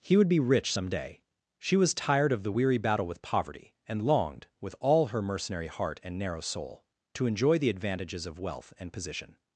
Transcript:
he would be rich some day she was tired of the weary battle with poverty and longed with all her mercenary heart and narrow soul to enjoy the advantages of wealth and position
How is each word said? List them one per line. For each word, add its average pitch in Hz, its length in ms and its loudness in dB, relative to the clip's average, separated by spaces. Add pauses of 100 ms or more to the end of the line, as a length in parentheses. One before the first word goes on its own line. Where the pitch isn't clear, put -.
he 185 160 4
would 202 100 6
be 170 120 4
rich 127 340 2
some 92 160 -2
day 76 340 -6 (360)
she - 180 0
was 185 180 4
tired 143 380 2
of 101 120 0
the 101 100 -2
weary 127 260 2
battle 107 300 0
with 85 160 -8
poverty - 520 -4 (120)
and 107 160 -4
longed 90 420 0 (160)
with 98 180 -8
all 151 280 4
her 107 160 -2
mercenary 95 440 -4
heart 78 360 -4
and 90 160 -6
narrow 90 220 -4
soul - 440 -10 (300)
to 131 100 -2
enjoy 120 320 2
the 143 140 2
advantages 92 560 -4
of 82 120 -12
wealth 78 400 -8
and 87 140 -10
position - 440 -10 (180)